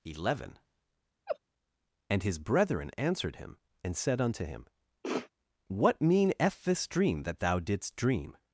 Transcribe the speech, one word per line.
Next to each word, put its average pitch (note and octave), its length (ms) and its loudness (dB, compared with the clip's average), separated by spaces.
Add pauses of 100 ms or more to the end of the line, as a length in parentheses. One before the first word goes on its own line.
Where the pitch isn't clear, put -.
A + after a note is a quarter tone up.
Eleven, E2 540 -4 (1500)
And F#2+ 140 0
his F#2 120 0
brethren G2+ 640 0
answered C3+ 380 -2
him - 220 -14 (260)
and F2 100 -2
said B2+ 260 0
unto A#2 240 0
him, A#1 220 -10 (1000)
what D3 320 2
mean F#3+ 380 6
eth - 260 0
this F3+ 220 0
dream A#2 380 2
that D#2+ 160 -6
thou F2+ 200 2
didst F#2+ 360 -2
dream. A#2 420 0 (160)